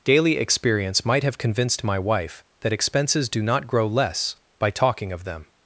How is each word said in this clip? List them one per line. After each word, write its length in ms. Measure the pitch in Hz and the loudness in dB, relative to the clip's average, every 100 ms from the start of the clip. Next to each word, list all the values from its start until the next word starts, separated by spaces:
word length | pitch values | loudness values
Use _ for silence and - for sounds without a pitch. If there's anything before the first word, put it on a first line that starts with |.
Daily 340 | - 143 165 143 | 6 4 4 0
experience 680 | 113 - 120 107 95 95 | 0 0 2 2 0 -2
might 160 | 117 135 | 0 0
have 160 | 139 - | 0 -2
convinced 460 | 120 104 123 - | -2 0 -2 -2
my 160 | 107 98 | -2 -2
wife 440 | 95 107 82 - _ _ | 0 0 -2 -12 _ _
that 120 | 113 | -2
expenses 560 | 107 - 139 143 156 123 | -2 0 0 0 0 0
do 140 | 113 | -2
not 240 | 107 131 123 | 0 0 0
grow 180 | 120 | 0
less 500 | 110 117 117 - - - _ _ | 2 0 0 -2 -6 -8 _ _
by 140 | 107 | -2
talking 400 | - 131 - 98 | 4 2 2 -6
of 140 | 90 | -8
them. 200 | 92 82 78 _ | -8 -12 -14 _